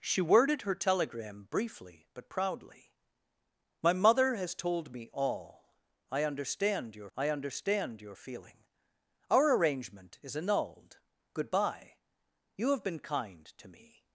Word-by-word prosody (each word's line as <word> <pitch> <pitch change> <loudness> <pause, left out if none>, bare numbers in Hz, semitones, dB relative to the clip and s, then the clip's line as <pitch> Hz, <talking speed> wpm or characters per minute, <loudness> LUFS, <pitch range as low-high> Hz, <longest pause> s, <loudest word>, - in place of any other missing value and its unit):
She - - +1
worded 255 - +6
her 200 -2 0
telegram 115 - -1
briefly 90 - -6
but 125 - -13
proudly: 190 0 -5 0.9
"My 170 +1 +6
mother 230 +8 +6
has 185 -5 -4
told 170 -6 -3
me 120 -2 -11
all. 135 0 -5 0.3
I 140 +3 0
understand 145 - -1
your 105 -2 -13
I 140 +3 -1
understand 145 - -2
your 100 -2 -14
feeling. - - -13 0.7
Our 280 +2 +6
arrangement 125 - -2
is 140 0 -8
annulled. 200 +7 -2 0.3
Goodbye. - - -2 0.6
You 255 +7 +1
have 275 - 0
been 180 -5 -4
kind 105 - -6
to - - -19
me." - - -23
150 Hz, 130 wpm, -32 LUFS, -, 0.9 s, worded